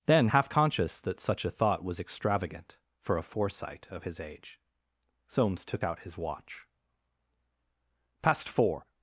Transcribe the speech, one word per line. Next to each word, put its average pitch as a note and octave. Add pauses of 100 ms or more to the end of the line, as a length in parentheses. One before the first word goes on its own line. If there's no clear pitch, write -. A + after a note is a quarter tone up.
Then, D3+
half C#3
conscious D3+
that -
such -
a E2+
thought G2
was F2+
extravagant F2+ (200)
for -
a E2+
Forsyte F2+
of F2+
his F2
age, - (680)
Soames G2+
took -
out E2+
his -
watch. - (1500)
Past -
four! F2+ (160)